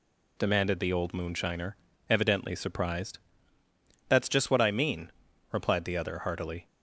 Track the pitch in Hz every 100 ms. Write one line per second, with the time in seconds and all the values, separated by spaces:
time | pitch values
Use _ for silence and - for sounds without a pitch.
0 | _ _ _ _ 101 101 98 92 92 90
1 | 87 92 87 87 87 85 90 - _ _
2 | _ 110 107 98 - 90 98 - 87 85
3 | 95 - _ _ _ _ _ _ _ _
4 | _ 131 - 139 - 127 107 104 151 85
5 | 85 _ _ _ _ 107 - 90 85 87
6 | 85 85 - 82 82 85 - _